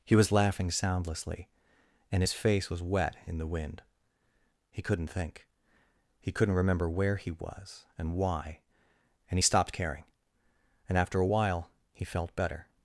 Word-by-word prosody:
He 115 - +5
was 110 -3 +7
laughing 100 -3 +3
soundlessly, 90 -2 -2 0.6
and 90 -1 +2
his 95 - +3
face 100 -6 +2
was 85 +1 -5
wet 95 +1 0
in 85 -1 -6
the 80 - -4
wind. 80 -2 -6 0.9
He - - -9
couldn't 80 -2 -1
think. 85 -3 -7 0.7
He - - -4
couldn't 100 -4 +3
remember 90 -2 +3
where 100 +4 +1
he 95 -3 -7
was 95 +3 -12
and 80 +1 -4
why, 80 -4 -2 0.7
and 90 - +1
he - - +3
stopped - - +6
caring, - - -4 0.8
and 90 -1 +2
after 90 +1 +2
a 90 - +4
while 95 -4 +1 0.2
he - - -7
felt 85 -1 -5
better. - - -3
90 Hz, 160 wpm, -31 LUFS, 85-95 Hz, 0.9 s, was